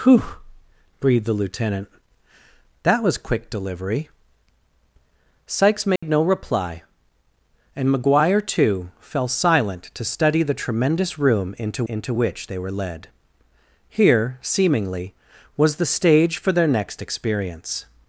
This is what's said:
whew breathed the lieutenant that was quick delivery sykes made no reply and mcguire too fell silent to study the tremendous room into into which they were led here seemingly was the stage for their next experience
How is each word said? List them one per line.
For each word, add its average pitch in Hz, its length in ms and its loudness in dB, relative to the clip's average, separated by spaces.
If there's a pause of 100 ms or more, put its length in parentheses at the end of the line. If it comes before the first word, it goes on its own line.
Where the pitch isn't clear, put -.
whew 247 200 8 (760)
breathed 123 280 2
the 107 100 0
lieutenant 101 500 -4 (920)
that 226 220 2
was 185 160 0
quick - 320 -4
delivery 95 580 -4 (1400)
sykes 214 400 0
made 180 240 -2
no 151 140 2
reply 101 580 -2 (960)
and 135 120 -2
mcguire 143 560 2
too 101 460 0 (100)
fell 131 280 -4
silent 123 680 -2
to - 100 -10
study 156 380 0
the 139 140 0
tremendous 143 640 -2
room 104 400 2
into 110 300 -4
into 110 240 -6
which 113 340 -2
they 92 140 -8
were 95 100 -6
led 92 380 -6 (800)
here 127 520 2
seemingly 98 760 -2 (400)
was 147 220 2
the 165 80 0
stage 165 520 2
for - 140 0
their 170 160 2
next 110 340 -2
experience 95 840 -6 (220)